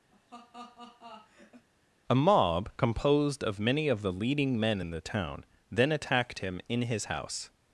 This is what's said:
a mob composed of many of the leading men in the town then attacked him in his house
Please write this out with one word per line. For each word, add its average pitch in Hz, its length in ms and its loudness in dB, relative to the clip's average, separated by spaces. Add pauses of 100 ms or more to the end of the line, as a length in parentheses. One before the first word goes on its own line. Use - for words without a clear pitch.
(2000)
a 120 60 2
mob 120 600 4
composed 143 680 2
of 101 160 -2
many 135 300 0
of 113 120 2
the 98 120 0
leading 127 480 0
men 110 200 2
in 85 120 -4
the 82 100 -6
town 82 420 -4 (280)
then 120 200 4
attacked 135 500 0
him 92 280 -6
in 120 140 0
his 117 220 -2
house - 440 -6 (240)